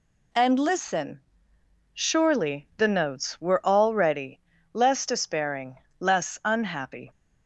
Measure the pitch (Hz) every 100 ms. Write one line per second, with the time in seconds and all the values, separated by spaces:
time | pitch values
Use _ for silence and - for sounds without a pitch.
0 | _ _ _ 240 247 254 294 370 - 170
1 | 180 139 _ _ _ _ _ _ _ -
2 | - 320 320 277 151 143 _ - 214 190
3 | 151 131 - - 170 - - 202 220 220
4 | 165 143 131 127 _ _ _ 214 254 269
5 | - 233 - 160 147 139 131 131 _ _
6 | 185 185 165 - 214 226 208 156 131 123
7 | 127 _ _ _